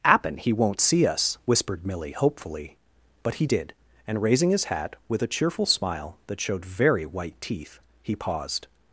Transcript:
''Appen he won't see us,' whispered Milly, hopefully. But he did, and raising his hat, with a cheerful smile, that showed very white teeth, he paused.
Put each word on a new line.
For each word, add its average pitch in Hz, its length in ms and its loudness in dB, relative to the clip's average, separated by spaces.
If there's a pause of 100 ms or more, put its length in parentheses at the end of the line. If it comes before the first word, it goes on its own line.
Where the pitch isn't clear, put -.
''Appen 82 360 4
he 123 120 0
won't 107 300 2
see 165 240 4
us,' - 400 -2
whispered 98 400 0
Milly, 85 260 -4
hopefully. 78 680 -2 (460)
But 120 120 0
he 156 100 0
did, 101 300 0 (340)
and 107 160 -2
raising 131 280 4
his 196 140 0
hat, 78 300 -6 (140)
with 113 140 0
a 117 40 0
cheerful 170 400 -2
smile, 80 600 -2
that 101 140 -8
showed 92 240 -4
very 92 400 2
white 87 360 -8
teeth, - 380 -8 (220)
he 107 140 -4
paused. 78 520 -4 (260)